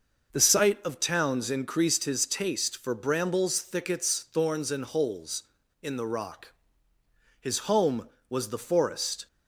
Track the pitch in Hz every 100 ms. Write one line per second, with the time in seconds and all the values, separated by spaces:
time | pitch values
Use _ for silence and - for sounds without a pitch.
0 | _ _ _ 139 - 202 208 202 170 135
1 | - 170 147 127 113 135 127 160 165 -
2 | - 127 - - 196 120 - - 127 110
3 | 131 160 180 180 185 - - 180 175 175
4 | - - - 160 160 156 139 139 123 156
5 | 135 92 80 - _ _ _ _ 147 131
6 | 113 113 98 82 - _ _ _ _ _
7 | _ _ _ _ 135 - - 214 165 120
8 | 101 _ _ 127 110 113 - 175 123 -
9 | - - - _